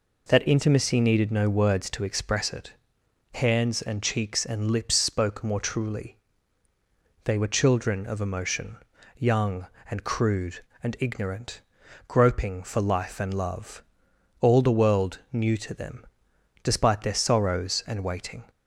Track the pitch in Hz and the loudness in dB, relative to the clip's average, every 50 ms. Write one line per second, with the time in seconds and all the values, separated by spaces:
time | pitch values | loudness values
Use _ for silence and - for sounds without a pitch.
0 | _ _ _ _ _ - - 127 - - 147 139 - 151 143 131 - - 131 123 | _ _ _ _ _ -6 -6 -4 0 0 0 2 2 2 2 2 0 0 0 0
1 | 117 113 110 107 107 104 110 107 104 104 98 104 104 104 98 95 - - - - | 2 2 2 2 0 0 0 -2 0 0 0 2 2 2 0 -2 -4 -8 -8 -8
2 | 101 98 - - - - 107 104 - - - - - - - _ _ _ _ _ | -8 -6 -6 -8 -4 -4 -4 -4 -4 -6 -8 -10 -14 -16 -20 _ _ _ _ _
3 | _ _ _ _ _ _ - - 131 120 113 117 120 120 113 - - - 110 101 | _ _ _ _ _ _ -6 -2 0 2 2 2 2 0 -2 -4 -4 -6 -6 -4
4 | - - - 117 110 104 - - - - 117 104 107 107 113 117 - - - - | -4 -4 -2 -2 -4 -2 -4 -6 -4 -4 -4 -2 0 0 0 -2 0 0 0 0
5 | - - - - 110 104 101 - - 110 104 101 - - - 117 110 107 107 104 | 0 0 0 0 0 0 -2 -4 -4 -2 -2 -2 -4 -4 -4 -4 -4 -2 -4 -6
6 | - - - _ _ _ _ _ _ _ _ _ _ _ _ _ _ _ _ _ | -8 -12 -16 _ _ _ _ _ _ _ _ _ _ _ _ _ _ _ _ _
7 | _ _ _ _ _ - 110 104 107 107 - - - 135 127 117 - 117 101 95 | _ _ _ _ _ -2 0 0 0 0 0 4 6 6 6 4 2 -2 -2 -2
8 | 95 - 107 101 104 98 95 92 92 - - - - 98 107 - - _ _ _ | -4 -6 -6 -4 -4 -4 -4 -4 -4 -4 -4 -6 -6 -10 -14 -18 -20 _ _ _
9 | - - _ - 117 117 113 110 104 101 92 90 90 - _ - - - 117 101 | -20 -20 _ -2 0 2 4 4 2 0 -2 -4 -8 -12 _ -20 -10 -8 -8 -6
10 | - - - - 120 110 101 95 90 87 - - - _ _ _ - 120 113 - | -4 -6 -2 2 2 2 2 2 -2 -4 -8 -12 -20 _ _ _ -6 -6 -2 -2
11 | 135 123 - - 104 95 95 107 120 - - - _ _ _ _ _ - - - | -4 -4 -4 -4 -4 -4 -4 -8 -10 -14 -14 -16 _ _ _ _ _ -20 -20 -20
12 | - - - 123 123 123 120 - - 101 92 90 90 - - 117 101 101 98 90 | -20 0 6 6 6 6 6 2 -4 -4 -6 -8 -10 -2 0 0 2 2 2 0
13 | 95 - - - 101 95 95 98 92 90 87 92 107 - - - _ _ _ _ | 0 -6 -6 -4 -4 -2 -2 -2 -2 -4 -6 -8 -12 -14 -18 -20 _ _ _ _
14 | _ _ _ _ _ _ _ _ - 120 117 131 127 131 117 110 110 107 104 98 | _ _ _ _ _ _ _ _ 4 6 6 6 6 6 4 6 6 6 6 4
15 | 95 92 - - - _ - 117 110 110 113 104 - - - - - - - - | 2 0 -4 -10 -14 _ -2 0 2 2 2 0 -2 -10 -10 -10 -10 -12 -12 -14
16 | - - _ _ _ _ _ _ _ _ _ _ _ - - - - 117 104 - | -18 -20 _ _ _ _ _ _ _ _ _ _ _ -2 0 4 4 4 4 2
17 | - 104 101 - - - 123 113 104 92 90 87 90 95 - - - - 113 101 | -2 -4 -2 -2 2 4 4 4 4 2 0 0 -2 -2 -4 -4 -4 -4 -6 -4
18 | 92 90 90 87 - - - 117 117 - _ _ _ | -4 -4 -6 -6 -8 -12 -14 -14 -16 -18 _ _ _